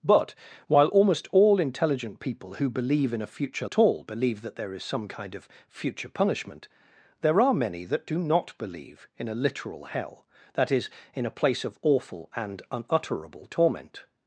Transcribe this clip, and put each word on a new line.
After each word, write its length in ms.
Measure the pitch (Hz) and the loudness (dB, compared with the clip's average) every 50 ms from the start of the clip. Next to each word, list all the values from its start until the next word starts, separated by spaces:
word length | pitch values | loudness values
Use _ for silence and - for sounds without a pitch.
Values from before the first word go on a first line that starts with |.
| - | 4
But, 300 | 151 208 160 - - - - - - - - _ | 6 4 4 4 0 -12 -20 -20 -20 -20 -20 _
while 200 | _ 147 143 143 | _ 6 6 6
almost 420 | - - 196 208 202 170 - - - | 6 6 6 6 6 4 0 -2 2
all 300 | - 185 208 214 202 196 | 4 6 6 6 6 4
intelligent 600 | 160 135 127 - 165 156 143 131 117 110 98 - | 2 -2 0 0 0 0 0 -2 -4 -8 -10 -6
people 340 | - 139 113 - - 92 95 | -6 -6 -6 -6 -10 -12 -4
who 160 | - 143 131 | -2 -2 -2
believe 420 | 110 123 120 127 147 151 139 120 | 0 -2 0 0 0 0 2 0
in 80 | 117 110 | -2 -4
a 60 | 107 | -6
future 420 | - - - 143 131 - - 123 | -8 -6 -8 -8 -6 -6 -8 -8
at 140 | 101 - 220 | -2 2 4
all 260 | 226 175 104 78 - | 4 4 4 0 -6
believe 380 | - 107 113 123 123 113 104 | -10 -4 0 0 0 -2 -4
that 120 | 110 107 - | -10 -12 -8
there 200 | - 110 98 95 | -8 -8 -8 -8
is 100 | 92 - | -10 -8
some 240 | - - 123 107 98 | -6 -6 -6 -6 -8
kind 260 | - - 104 95 98 | -10 -12 -12 -10 -12
of 140 | 92 - _ - - _ _ | -14 -16 _ -20 -20 _ _
future 400 | _ - - 139 - - - 101 | _ -6 -6 -6 -6 -6 -14 -12
punishment, 600 | _ - 196 202 143 - - - 78 78 - _ _ _ _ _ _ _ _ _ _ _ | _ 0 0 0 0 -2 -6 -10 -14 -16 -20 _ _ _ _ _ _ _ _ _ _ _
there 180 | - 151 160 185 | 0 2 4 4
are 140 | 240 277 240 | 4 4 4
many 300 | 156 123 101 87 85 90 | 2 0 -2 -2 -6 -4
that 220 | 92 135 - _ | -4 -4 -4 _
do 120 | - 156 175 | -4 -4 -4
not 380 | 175 151 156 175 - - - _ | 0 0 0 0 0 -4 -12 _
believe 500 | 110 95 87 80 67 - 76 - - _ _ _ | -10 -10 -10 -12 -14 -16 -20 -20 -20 _ _ _
in 100 | 123 113 | -8 -6
a 60 | 110 | -4
literal 520 | 117 131 135 - - - 110 82 71 71 | 0 -2 -2 -2 -2 -10 -10 -10 -12 -14
hell, 400 | - - 135 95 - - _ _ _ _ _ - _ _ | -8 -6 -6 -6 -8 -14 _ _ _ _ _ -20 _ _
that 160 | - 131 - | -2 0 2
is, 200 | 139 123 107 - - - - _ _ | 0 -2 -2 -4 -14 -20 -20 _ _
in 120 | 139 123 | -6 -6
a 60 | 117 | -6
place 320 | - - - 139 120 - - | -2 0 0 0 0 0 -4
of 140 | 117 - _ | -8 -8 _
awful 480 | - 156 143 123 - - - 85 80 _ - | 2 4 4 2 2 -4 -14 -14 -14 _ -8
and 260 | 120 110 101 98 - - _ | -6 -6 -6 -8 -10 -8 _
unutterable 760 | - 120 117 _ 160 160 - - 123 - 82 78 - - - - | -8 -8 -4 _ -2 -2 0 -2 -6 -6 -6 -12 -16 -18 -18 -8
torment. 540 | - - 170 160 107 73 65 - - - - _ _ _ _ | 0 2 2 2 2 -2 -10 -16 -20 -20 -20 _ _ _ _